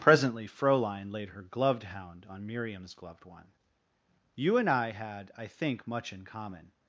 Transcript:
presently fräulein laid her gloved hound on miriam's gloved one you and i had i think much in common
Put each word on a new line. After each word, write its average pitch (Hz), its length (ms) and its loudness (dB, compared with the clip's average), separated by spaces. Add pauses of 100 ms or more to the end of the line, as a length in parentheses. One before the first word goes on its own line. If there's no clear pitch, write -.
presently 123 460 6
fräulein 104 640 2
laid 104 160 -6
her 98 140 -14
gloved 120 400 0
hound 92 440 -14
on 95 200 -10
miriam's 107 480 -8
gloved 85 320 -16
one 87 220 -20 (880)
you 170 220 2
and 226 140 4
i 120 220 2
had 104 440 -10
i 113 100 -8
think 127 400 -4
much 117 280 -6
in 95 100 -14
common 92 480 -12 (160)